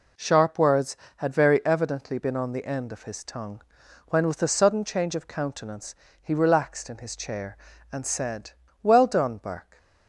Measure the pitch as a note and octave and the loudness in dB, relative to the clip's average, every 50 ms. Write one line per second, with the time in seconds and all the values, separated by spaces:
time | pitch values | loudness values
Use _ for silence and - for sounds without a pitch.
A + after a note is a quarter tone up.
0 | _ _ _ _ - - E3+ D#3 D#3+ D#3+ _ - D#3+ D3 C#3 C#3 C3+ - - _ | _ _ _ _ -2 4 4 4 4 4 _ 2 4 4 4 2 0 -2 -10 _
1 | - - _ _ - C#3 C3+ D#3+ D3+ D3 D3 C#3 - D#3 D#3+ D#3+ E3 D3 C#3+ C3+ | -20 -20 _ _ -6 -2 2 4 4 6 4 4 4 0 0 0 0 -4 -4 -8
2 | _ - C3+ C3 - C3 B2+ C3 B2+ B2 B2 B2+ - - C#3 C3+ B2 A#2 A2 - | _ -8 -8 -4 -4 -4 -4 -2 -4 -4 -6 -8 -6 -6 -6 -6 -6 -8 -12 -14
3 | - A2+ G#2 - - - - B2+ A2 G#2 G2+ A2+ _ _ _ _ _ _ - _ | -12 -14 -14 -14 -14 -14 -12 -12 -10 -10 -12 -16 _ _ _ _ _ _ -20 _
4 | _ _ - D#3+ E3 E3 D3+ - F3 D#3 - - G3+ G3+ G#3 G#3+ G#3 - - F#3+ | _ _ 0 0 2 0 0 0 -2 -2 2 4 4 4 4 2 -6 -4 -4 -4
5 | F3 E3+ E3+ D#3+ - - - D#3+ D3 C#3+ C3+ - - G#2+ G#2+ G#2 - - - _ | -4 -2 -4 -8 -10 -8 -8 -6 -6 -6 -8 -10 -12 -12 -12 -12 -14 -18 -20 _
6 | _ _ _ _ _ - D#3 D3+ E3 E3 E3 D#3 D3 - - - - - A#2 G#2+ | _ _ _ _ _ -4 0 2 4 4 4 4 2 -2 -14 -16 -14 -14 -14 -14
7 | B2 A2+ - - - - A2+ G#2 G2 G2 G2+ _ - - - - - _ - C3+ | -14 -14 -12 -12 -10 -8 -8 -8 -8 -10 -12 _ -20 -20 -20 -20 -18 _ -10 -10
8 | B2+ - - - C3+ A#2+ A2+ G#2+ - - _ _ _ _ _ _ - G#3 A3+ B3 | -6 -6 -6 -4 -4 -6 -6 -8 -12 -18 _ _ _ _ _ _ 2 6 6 6
9 | B3+ B3 - F3+ C#3 B2 A2+ G#2 _ G2 F2+ F2 _ _ _ _ _ _ _ _ | 6 4 2 0 0 0 -4 -8 _ -10 -10 -10 _ _ _ _ _ _ _ _
10 | _ | _